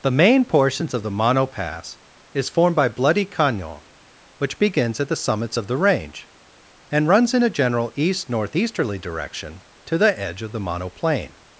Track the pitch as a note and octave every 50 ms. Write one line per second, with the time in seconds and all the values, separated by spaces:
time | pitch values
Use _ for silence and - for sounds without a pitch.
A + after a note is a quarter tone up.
0 | - C3+ B2+ C3+ E3 G#3+ C4 C4+ B3 - - D3 C3+ C3+ - - E3+ - - A#2
1 | G2+ G#2+ G2 G2+ A2 A#2+ B2+ C3+ C3+ B2+ - - F2+ D#2 D#2+ E2 - - - -
2 | - - - - - _ - C#3+ B2+ - - E3+ E3+ F3 E3+ D#3 C#3 A#2+ A2 B2
3 | B2+ C#3+ E3+ G#3 G3 F#3 - - D#3 C#3 A#2+ G2 F2 D#2 D#2+ D2 - - - -
4 | - - - - - - - _ C#3+ C3+ - - G#3 G#3 F3+ D#3 B2 A#2 A2+ -
5 | C#3+ C#3 - - - - A2 G#2+ A2+ A2+ - A#2 G#2 G2+ B2 C#3 F#3 G3+ F3+ A2+
6 | D#2+ C#2+ D2 - - - - - - - - - - - - - - - D3+ D3+
7 | D3+ D3+ F#3 A3+ B3 A#3 - B3 A#3+ A3+ F3 - C3+ B2 A#2+ A#2+ A#2 A2+ - C#3
8 | D3+ F3+ F#3 - - - B2 A2 G#2+ - - F3 A3+ A3+ - - D3 A2 G2+ F#2+
9 | F#2 F#2 E2 D#2+ C#2+ C#2+ - - - D#2 D#2+ F#2 - - - - - - E3 E3
10 | G3+ G#3+ F#3 G2+ G2 F2 F2 F#2 A2 G#2+ A2+ A2 G2 F2+ E2+ F2 F2+ F#2 - -
11 | - D#3+ D3+ A2 D2+ C#2 - - - - -